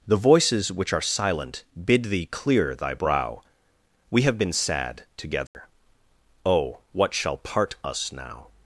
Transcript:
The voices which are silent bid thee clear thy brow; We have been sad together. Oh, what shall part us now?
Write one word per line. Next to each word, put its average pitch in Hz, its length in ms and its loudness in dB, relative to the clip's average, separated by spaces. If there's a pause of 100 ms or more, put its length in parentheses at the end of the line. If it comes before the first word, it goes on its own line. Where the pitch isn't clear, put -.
The 104 80 6
voices 120 560 4
which 95 220 -2
are 80 80 0
silent 80 600 -4 (220)
bid 120 200 4
thee 98 200 -2
clear 95 500 0
thy 67 200 -6
brow; 67 480 -2 (640)
We 123 140 4
have 131 140 2
been 95 160 0
sad 65 520 -4 (100)
together. - 520 -8 (760)
Oh, 80 360 2 (120)
what 95 220 0
shall - 240 -4
part - 460 -2
us - 280 -6
now? 64 360 -14 (180)